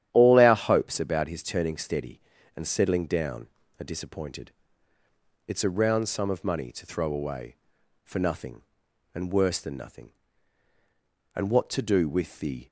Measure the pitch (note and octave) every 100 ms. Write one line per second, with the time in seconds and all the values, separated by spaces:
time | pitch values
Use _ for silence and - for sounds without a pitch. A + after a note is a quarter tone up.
0 | _ A#2 B2 B2 A#2+ A2 - F2+ - -
1 | D2+ D#2+ D#2 E2 - F#2 E2 D#2 - D#2
2 | A#1+ - _ _ _ - D#2 - F#2+ F2+
3 | E2 E2+ D2+ A#1 A1+ _ _ _ C#2+ D#2
4 | C#2 - D2+ C2+ B1+ _ _ _ _ _
5 | _ _ _ _ - G2+ G2+ F2+ A2 A2
6 | A2 - G2 F#2 F#2+ E2 B1 - - -
7 | D#2+ D2 C#2+ C2+ A#1 _ _ _ _ _
8 | _ G2 F2+ D2+ C2 A1 _ _ _ _
9 | _ F2+ F2+ G2 F#2+ E2+ D#2 C#2 B1 -
10 | A#1 _ _ _ _ _ _ _ _ _
11 | _ _ _ - G2+ A#2+ - - G#2+ G2
12 | D#2 E2+ E2 - D#2 B1+ A#1+